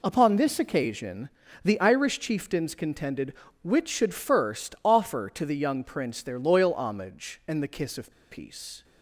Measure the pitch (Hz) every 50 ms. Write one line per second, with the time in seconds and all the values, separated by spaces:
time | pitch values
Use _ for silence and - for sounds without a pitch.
0 | - 196 - 247 247 220 202 202 294 302 - - 294 - - 160 135 113 104 -
1 | 117 98 90 98 117 - _ _ _ - - - - 175 214 - 185 214 247 269
2 | 285 269 - - - - 226 185 - - - 175 165 151 - - 170 156 143 -
3 | 151 139 135 131 135 - - - - - _ _ - 175 226 330 330 - - -
4 | 240 196 170 - - - 277 202 123 107 110 - - - - _ - 208 226 226
5 | 202 - - 123 101 - _ - 165 143 151 143 147 143 135 131 127 - - 147
6 | 131 120 113 - - 139 123 123 131 156 180 185 190 175 - - 131 110 104 98
7 | 95 95 92 - - - - - _ - 156 156 143 139 - - 147 123 - -
8 | 117 - _ _ _ _ - - 69 - - - - - - - _ _ _ _